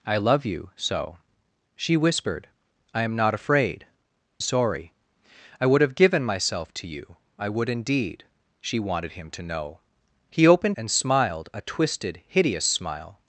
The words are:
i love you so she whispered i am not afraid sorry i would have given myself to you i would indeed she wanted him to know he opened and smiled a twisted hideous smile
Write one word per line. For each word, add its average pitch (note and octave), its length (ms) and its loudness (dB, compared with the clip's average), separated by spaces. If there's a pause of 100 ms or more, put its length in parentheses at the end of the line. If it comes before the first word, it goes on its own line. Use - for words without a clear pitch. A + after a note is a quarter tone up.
i G#2+ 120 0
love B2 280 2
you E2+ 300 -6
so E2 420 -6 (580)
she - 200 0
whispered D#3 520 0 (460)
i A2+ 100 0
am A2+ 120 -2
not A2 180 2
afraid A2 520 0 (540)
sorry G2+ 540 -2 (680)
i C3 80 2
would C#3 140 6
have C3 140 2
given F3+ 280 4
myself F#2+ 520 -4
to - 120 -10
you D2+ 300 -12 (220)
i G#2 100 -4
would A2+ 200 -2
indeed A#2+ 560 -4 (360)
she - 180 -4
wanted F2 340 -4
him D#2+ 180 -14
to - 120 -12
know D#2 360 -8 (500)
he D#3+ 180 4
opened F3+ 300 6
and A2+ 160 -8
smiled A#2 640 0
a G#2 80 -8
twisted G#2 680 -4
hideous C3+ 380 0
smile D#2+ 520 -6 (100)